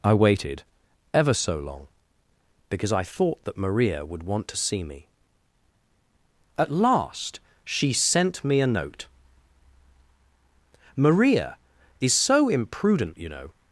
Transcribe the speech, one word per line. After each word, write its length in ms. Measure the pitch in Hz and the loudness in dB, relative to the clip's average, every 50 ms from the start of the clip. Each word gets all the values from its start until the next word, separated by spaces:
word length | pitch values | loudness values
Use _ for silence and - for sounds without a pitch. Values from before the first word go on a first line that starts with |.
| - | 4
"I 100 | 104 107 | 4 4
waited 500 | 101 107 104 104 - - 71 69 - - _ _ _ _ _ _ _ _ _ - | 6 6 4 4 2 -2 -8 -10 -10 -14 _ _ _ _ _ _ _ _ _ 0
ever 200 | 151 156 143 117 | 2 2 2 0
so 260 | - - - 85 76 | 0 -2 -4 -4 -4
long, 280 | 71 71 69 69 69 _ _ _ _ _ _ _ _ _ _ _ _ _ _ _ _ _ | -6 -10 -12 -14 -18 _ _ _ _ _ _ _ _ _ _ _ _ _ _ _ _ _
because 220 | 101 92 - 101 | -6 -4 -2 0
I 120 | 110 92 92 | 0 -2 -2
thought 400 | - - - 190 170 - _ _ | -4 -2 0 0 0 0 _ _
that 140 | - - | -12 -8
Maria 480 | - 98 95 98 113 123 104 80 73 73 | -4 -4 -2 0 2 0 0 0 -4 -8
would 180 | 78 85 82 80 | -10 -10 -10 -6
want 260 | 92 101 107 - - | -4 -4 -4 -6 -6
to 80 | - | -8
see 260 | - - - 104 95 | -6 -6 -4 -4 -6
me. 260 | 87 76 71 69 - _ _ _ _ _ _ _ _ _ _ _ _ _ _ _ _ _ _ _ _ _ _ _ _ _ _ _ _ _ _ - | -6 -10 -12 -16 -20 _ _ _ _ _ _ _ _ _ _ _ _ _ _ _ _ _ _ _ _ _ _ _ _ _ _ _ _ _ _ -2
At 140 | 151 - | -2 0
last 680 | 143 175 220 247 254 151 85 65 - - - - - - _ _ _ _ _ | 0 0 2 2 2 2 0 -4 -10 -12 -12 -12 -14 -16 _ _ _ _ _
she 280 | - - - - 139 | -8 -4 -2 0 0
sent 520 | 120 - - - - 170 180 185 180 - - | 0 0 0 0 2 2 0 0 -2 -4 -2
me 160 | 139 143 139 | 0 2 2
a 60 | 135 | 2
note. 400 | 131 117 92 71 71 - - - _ _ _ _ _ _ _ _ _ _ _ _ _ _ _ _ _ _ _ _ _ _ _ _ _ _ _ _ _ _ _ _ _ _ _ _ - _ | 2 0 0 -2 -6 -10 -16 -20 _ _ _ _ _ _ _ _ _ _ _ _ _ _ _ _ _ _ _ _ _ _ _ _ _ _ _ _ _ _ _ _ _ _ _ _ -10 _
Maria 600 | 131 139 151 165 190 240 277 240 117 73 62 - _ _ _ _ _ _ _ _ _ | 2 4 4 6 6 4 4 4 2 0 -4 -10 _ _ _ _ _ _ _ _ _
is 140 | 131 127 - | 0 0 0
so 340 | - - - 269 294 294 | 0 2 4 4 4 4
imprudent, 720 | 254 175 127 110 - - - - 208 214 156 104 80 80 | 2 2 0 -2 -4 -6 0 2 2 2 2 0 -4 -6
you 120 | - 85 80 | -12 -12 -12
know. 220 | 76 67 67 - _ _ _ _ | -10 -12 -14 -16 _ _ _ _